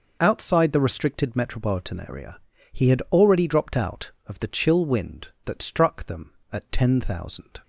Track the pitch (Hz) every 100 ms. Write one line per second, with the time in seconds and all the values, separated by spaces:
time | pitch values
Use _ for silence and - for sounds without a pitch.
0 | _ _ 175 214 - 170 160 147 131 -
1 | 147 - 123 123 123 117 104 95 - 87
2 | 85 67 62 - _ _ _ - 127 127
3 | - 175 208 180 170 156 - 131 92 -
4 | - _ - 101 110 - - 170 160 120
5 | 85 - - _ - - - - 165 -
6 | - 85 80 _ _ 107 _ - 127 131
7 | - 87 - - - -